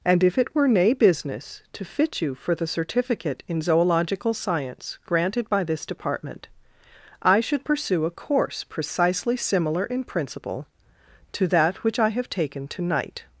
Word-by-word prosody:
And 180 0 +4
if 180 -1 +4
it 255 +3 +1
were 290 -2 +4
nay 215 -2 +5
business 155 - +1
to 195 - -8
fit 300 - -1
you 150 -5 -1
for 170 +6 -2
the 165 0 -3
certificate 165 - -2
in 165 -2 -2
zoological 170 +6 +2
science 165 - -4
granted 185 +7 0
by 200 -3 +1
this 160 -2 -3
department, - - -6 0.7
I 190 +3 +6
should 275 +4 -1
pursue 290 - 0
a 165 - -2
course 275 - -1
precisely 180 +7 0
similar 180 -5 0
in 250 +1 -3
principle - - -6 0.7
to 190 - +1
that 170 0 +3
which 225 +1 0
I 220 -1 +5
have 245 +3 -3
taken 140 -5 -4
to 180 - -7
night. 175 - -2
180 Hz, 160 wpm, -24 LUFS, 165-230 Hz, 0.7 s, I